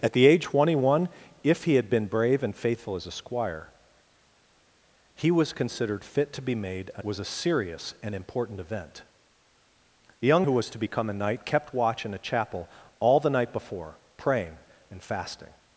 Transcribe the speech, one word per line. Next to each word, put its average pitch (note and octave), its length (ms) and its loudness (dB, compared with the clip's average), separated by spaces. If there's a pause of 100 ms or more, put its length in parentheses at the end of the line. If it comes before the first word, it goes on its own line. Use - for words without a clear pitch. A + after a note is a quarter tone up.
At A2+ 100 2
the B2+ 120 8
age D#3 200 8
twenty D3 340 2
one, D3 340 2 (340)
if D#3+ 220 2
he D#3+ 100 4
had A#2 140 4
been A2 180 2
brave A#2 340 2
and A2 140 -4
faithful A2+ 400 -4
as F2 100 -8
a F2 60 -12
squire, F2+ 600 -6 (1400)
he D#3+ 160 2
was D#3+ 220 2
considered A2+ 520 -4
fit C#3+ 300 -2
to C#3 80 -10
be B2+ 120 -2
made F#2+ 420 -6
a G2 60 -12
was G#2 160 -4
a G2 60 -8
serious G#2 760 -4
and G#2 140 -8
important G2+ 460 -6
event. F2 420 -12 (1160)
The A#2+ 80 2
young E3 180 4
who D3 120 2
was A#2 180 0
to A2+ 80 -14
become A2 320 -2
a G2+ 80 -6
knight G#2 260 -4
kept - 300 -2
watch A#2 300 -2
in G#2 100 -8
a F#2 40 -10
chapel G#2+ 480 -4 (320)
all C3 220 4
the D3 80 0
night B2+ 240 0
before, E2+ 460 -10 (180)
praying F#2 400 -2 (340)
and F#2 120 -18
fasting. F2 500 -10 (240)